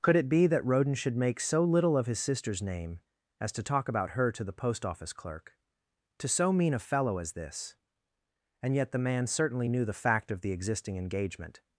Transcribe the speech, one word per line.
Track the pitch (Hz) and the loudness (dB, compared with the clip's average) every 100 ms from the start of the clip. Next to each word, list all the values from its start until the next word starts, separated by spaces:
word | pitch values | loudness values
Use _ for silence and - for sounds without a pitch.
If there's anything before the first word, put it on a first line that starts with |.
Could | - | 6
it | 165 131 | 4 4
be | 160 180 | 4 6
that | 151 | 4
Roden | 123 131 143 | 2 2 2
should | 135 139 | 0 -2
make | 120 123 120 | 0 0 0
so | - 156 | 0 2
little | 170 170 170 | 4 4 4
of | 143 120 | 2 0
his | 110 | -2
sister's | - 135 - 95 | -2 -2 -2 -4
name | 101 90 82 85 _ _ _ _ | -4 -4 -6 -10 _ _ _ _
as | 107 | -6
to | - | -6
talk | 104 139 131 | -2 -2 0
about | 110 92 | -2 -2
her | 123 123 | 0 0
to | - | 0
the | 98 | -8
Post | - 123 117 | -4 -4 -2
Office | 98 87 82 | -4 -6 -10
clerk, | - 87 78 - _ _ _ _ _ _ _ | -12 -12 -12 -14 _ _ _ _ _ _ _
to | 139 | -2
so | - 180 | 0 2
mean | 190 170 | 4 2
a | 123 | 0
fellow | - 139 131 92 | 0 0 0 -2
as | 80 | -4
this! | - 76 - - - _ _ _ _ _ _ _ _ | -8 -10 -10 -12 -16 _ _ _ _ _ _ _ _
And | 127 | -2
yet | 135 127 | 0 0
the | 127 | -2
man | 127 127 123 | 0 0 -2
certainly | - 156 123 120 | 0 0 0 0
knew | 123 | 0
the | 110 | 0
fact | 104 123 110 - | 0 2 2 0
of | 98 | -6
the | 98 | -4
existing | 90 98 107 - 95 | -2 -2 -4 -4 -6
engagement. | 92 95 98 - 82 - _ | -4 -2 -2 -4 -14 -16 _